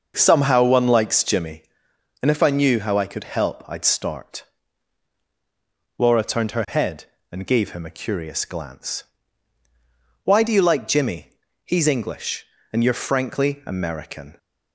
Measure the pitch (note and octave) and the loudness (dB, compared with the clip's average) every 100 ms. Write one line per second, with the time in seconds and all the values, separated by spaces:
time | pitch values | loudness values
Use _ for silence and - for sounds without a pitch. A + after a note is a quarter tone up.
0 | _ - - D#3 C#3 B2+ B2 B2+ B2 A#2 | _ 0 4 4 4 4 4 4 4 2
1 | A2 - - G2 E2 D#2+ _ _ _ _ | 2 -2 0 -2 -2 -12 _ _ _ _
2 | _ _ C3+ D3 D#3 C#3 C#3+ A#2 G#2 G2+ | _ _ -2 2 2 2 2 0 0 -2
3 | G2 G#2+ - A#2 G2 - - E2 - - | -2 -8 -6 -2 -2 -4 -12 -4 -2 -2
4 | F#2 D2 - - - _ _ _ _ _ | -4 -6 -12 -20 -20 _ _ _ _ _
5 | _ _ _ _ _ _ _ _ _ - | _ _ _ _ _ _ _ _ _ 0
6 | A#2+ A#2 G#2+ A#2+ A2 A#2 G#2 D#3 A2+ D#2 | 4 4 0 -2 -2 -4 -2 -2 -2 -6
7 | - _ _ F#2 F#2+ B2+ G2 F2 E2 - | -18 _ _ -10 0 0 0 -6 -12 -10
8 | - F#2+ D#2+ D#2 - E2+ C2+ C2+ - - | -6 -4 -4 -8 -8 -8 -10 -12 -12 -12
9 | - _ _ _ _ _ _ _ _ _ | -12 _ _ _ _ _ _ _ _ _
10 | _ _ - G3+ A3+ G#3 F3 D3+ A2 D3+ | _ _ 2 4 4 2 4 2 0 0
11 | C3 F2 - _ _ _ - F3+ D3+ C3 | 0 -6 -12 _ _ _ -2 0 2 0
12 | G2 D#2 - - - _ _ A#2 A#2+ A#2+ | -4 -8 -8 -10 -14 _ _ 0 0 0
13 | - C3 B2+ - C#3 C#3 - F#2 F2 D#2+ | -2 -2 -2 -2 -2 -2 -6 -4 -4 -6
14 | - - C#2+ - _ _ _ | -10 -14 -14 -20 _ _ _